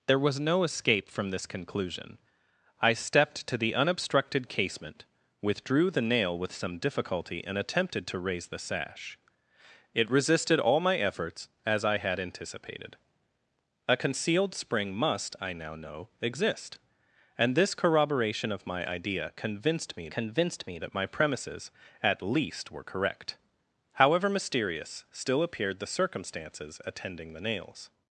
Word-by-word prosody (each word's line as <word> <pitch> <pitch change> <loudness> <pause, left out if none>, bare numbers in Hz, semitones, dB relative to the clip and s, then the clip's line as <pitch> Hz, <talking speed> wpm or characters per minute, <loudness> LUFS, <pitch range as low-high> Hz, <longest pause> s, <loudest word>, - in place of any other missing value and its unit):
There 135 0 +6
was 140 -1 +2
no 165 +5 +3
escape 115 - +3
from 105 -3 -3
this 95 -1 -4
conclusion. 95 -2 -6 0.6
I 115 - +7
stepped 145 +5 +3
to 125 - -1
the 115 -1 +1
unobstructed 140 -3 +2
casement, - - -3 0.4
withdrew 135 - +2
the 155 - +1
nail 115 -7 +2
with 90 +1 -5
some 90 -3 -6
difficulty 90 -10 -3
and 100 0 -4
attempted 175 - -1
to 95 - -4
raise 90 -2 -3
the - - -9
sash. - - -6 0.7
It 115 -1 +3
resisted 155 +4 +5
all - - +5
my 185 +2 +3
efforts, - - -3 0.2
as 110 0 +2
I 105 0 +4
had 95 -2 -1
anticipated. 90 -1 -9 0.9
A 125 - +6
concealed 165 +8 +1
spring 100 -2 -2
must, - - 0
I 95 -2 -3
now 80 -2 -10
know, 75 -1 -12
exist; - - -1 0.6
and 120 +2 +4
this 190 +5 +5
corroboration 145 -10 +3
of 100 - -6
my 90 -1 -4
idea 90 +2 -3
convinced 115 +10 -2
me 85 -3 -10
convinced 115 - -1
me 90 -3 -9
that - - -9
my 95 -1 -1
premises 150 -5 -1 0.3
at - - +4
least, - - -1
were - - -12
correct, - - -3 0.6
however 175 +9 +6
mysterious 195 -1 -2
still 135 +4 +1
appeared 95 - -2
the 100 - -6
circumstances 170 - -4
attending 80 -3 -9
the 80 - -13
nails. 110 -5 -5
115 Hz, 145 wpm, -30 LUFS, 95-150 Hz, 0.9 s, I